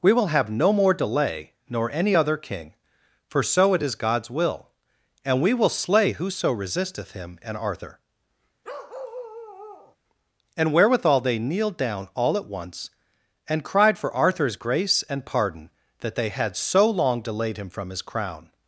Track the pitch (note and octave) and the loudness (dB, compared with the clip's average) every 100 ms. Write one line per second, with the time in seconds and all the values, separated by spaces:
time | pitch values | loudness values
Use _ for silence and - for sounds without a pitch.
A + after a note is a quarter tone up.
0 | F#3 A#3 F#3+ D3 A2 A2 F3 G#3 G3 F3+ | 6 4 4 2 0 2 4 4 4 2
1 | A#2 C3+ C3 D#2+ D2+ _ _ A#2+ A2+ D#3 | 0 2 0 -2 -10 _ _ -2 0 0
2 | G3+ F#3 D3 D3+ - F#2+ D#2 _ _ _ | 2 4 2 -2 -4 -8 -8 _ _ _
3 | _ _ _ C#3+ B2 - G3 F#3 C#3+ A2 | _ _ _ -2 2 4 4 4 -2 -2
4 | A2+ A#2+ A2+ C3 E3 E2+ - _ _ _ | 0 -2 -2 -2 -2 -4 -14 _ _ _
5 | _ _ C#3 C3 E3+ B3 G#3+ - - G#3 | _ _ 0 2 4 4 2 0 2 4
6 | F#3 G2 F#3+ - D#3 A2+ F#2+ E3+ F#3 - | 4 0 -4 -2 -2 0 -2 -4 -4 -6
7 | F#2 G2 F2 F2+ A#2 G#2+ G#2+ F2 D#2+ - | -10 -10 -12 -12 -10 -4 -4 -4 -10 -16
8 | _ _ _ _ _ _ G#4+ C#5+ - C5 | _ _ _ _ _ _ -14 -14 -12 -14
9 | B4 A#4+ A#4 A4 A4 F#4+ G#4+ F4+ D4 _ | -12 -12 -12 -16 -16 -18 -18 -20 -20 _
10 | _ _ _ _ _ - D#3+ D#3 G#3+ B3+ | _ _ _ _ _ -2 2 4 4 4
11 | D#3+ C#3 B2 A2+ A#2+ F3+ G#3+ F3+ B2 G2+ | 4 4 2 0 0 -2 -2 -2 -4 -4
12 | G2 - B2 G3+ - F#2+ F2 - - _ | -8 -2 0 0 -4 -8 -8 -12 -16 _
13 | _ _ _ _ - D#3 D3 G3 G#3+ F#3+ | _ _ _ _ -4 -4 0 4 4 2
14 | C#3 B2+ D#3+ F3+ C#3 G#2+ A#2 C#3 G3 - | -4 2 2 2 -2 -2 -2 0 0 -2
15 | - C#3 - C3 G#2 D#2+ D#2 _ _ _ | -2 -6 -2 0 0 -2 -18 _ _ _
16 | A#2 - A2 A2+ A2 - - F#3 A3 F#3+ | -6 -2 -4 -2 -4 -4 0 4 4 2
17 | C#3 A#2+ A2+ G#2+ A2+ G#2+ F#2+ G#2+ F#2 F#2 | 0 0 -4 -4 -4 -4 -8 -8 -8 -10
18 | - A#2 G2 D#2+ D#2+ _ | -8 -6 -6 -8 -18 _